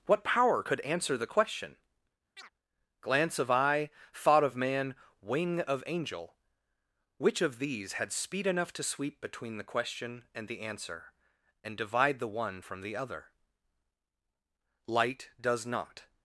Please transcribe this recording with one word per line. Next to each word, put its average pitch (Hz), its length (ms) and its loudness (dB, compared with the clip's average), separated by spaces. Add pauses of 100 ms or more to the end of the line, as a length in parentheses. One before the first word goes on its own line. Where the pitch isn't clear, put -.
What 202 180 4
power 233 400 4
could - 200 -2
answer 151 360 -2
the 113 100 -4
question? 92 500 0 (1200)
Glance 139 380 2
of 127 120 0
eye, 143 400 4 (220)
thought 151 300 8
of 127 140 2
man, 135 380 0 (260)
wing 165 400 0
of 135 240 -2
angel, 117 500 -6 (840)
which 202 220 4
of 135 180 0
these 120 340 -4
had 104 180 -4
speed 190 360 -4
enough 175 260 0
to 151 100 -8
sweep - 380 -6
between 113 360 -10
the 101 60 -8
question 120 680 -6
and 110 160 -10
the 107 140 -8
answer, 101 520 -10 (500)
and 110 140 -10
divide 120 420 2
the 120 80 -4
one 101 340 -6
from 95 240 -12
the 104 120 -8
other? 107 320 -8 (1600)
Light 117 440 0 (100)
does 120 240 2
not 120 400 -6 (200)